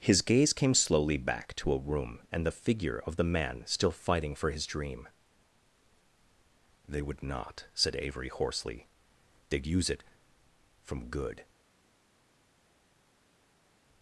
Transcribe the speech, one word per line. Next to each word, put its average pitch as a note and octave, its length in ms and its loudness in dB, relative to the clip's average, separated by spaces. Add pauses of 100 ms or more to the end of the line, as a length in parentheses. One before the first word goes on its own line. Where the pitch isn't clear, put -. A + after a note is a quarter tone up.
His G2 220 6
gaze C#3 280 6
came C3+ 220 2
slowly D2+ 440 4
back B1 400 -4
to - 140 0
a C2+ 80 2
room C#2 420 -4 (100)
and E2+ 120 -2
the D#2+ 80 2
figure E2+ 540 -2
of E2 120 -6
the F2 60 2
man D2+ 440 0
still - 240 2
fighting D#2+ 420 0
for D#2 160 0
his D2 160 -4
dream. C#2 420 -8 (1800)
"They D2 140 -2
would C#2+ 180 -6
not," C2+ 440 -6 (100)
said - 200 2
Avery C2 340 -4
hoarsely; - 580 -4 (640)
"they'd C#2 180 0
use E2+ 240 2
it C#2+ 120 -4 (800)
from A#1+ 240 -6
good." B1 380 -6 (2500)